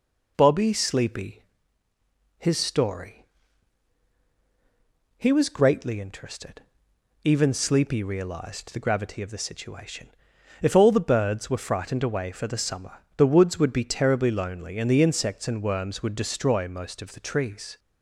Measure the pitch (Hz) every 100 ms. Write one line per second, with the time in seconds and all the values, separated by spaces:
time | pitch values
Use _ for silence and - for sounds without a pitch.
0 | _ _ _ - 143 156 220 208 - 131
1 | 117 107 98 - _ _ _ _ _ _
2 | _ _ _ _ 170 160 - - 113 90
3 | 90 - _ _ _ _ _ _ _ _
4 | _ _ _ _ _ _ _ _ _ _
5 | _ _ 247 285 285 - 135 151 127 107
6 | 98 - - - - - _ _ _ _
7 | _ _ 156 147 147 127 - 139 139 117
8 | 98 95 92 85 90 - - 120 120 104
9 | 101 - 101 107 - - - 98 98 -
10 | - _ _ _ _ - 160 185 214 214
11 | 170 117 101 107 - 127 - 98 90 127
12 | 127 104 92 - 113 117 - 92 95 -
13 | _ - 139 156 180 170 147 127 117 -
14 | 135 131 127 107 92 90 85 101 117 131
15 | 165 151 110 - - 113 104 95 95 -
16 | 113 104 110 - 139 107 90 90 90 -
17 | 92 - - 147 123 101 - - _ _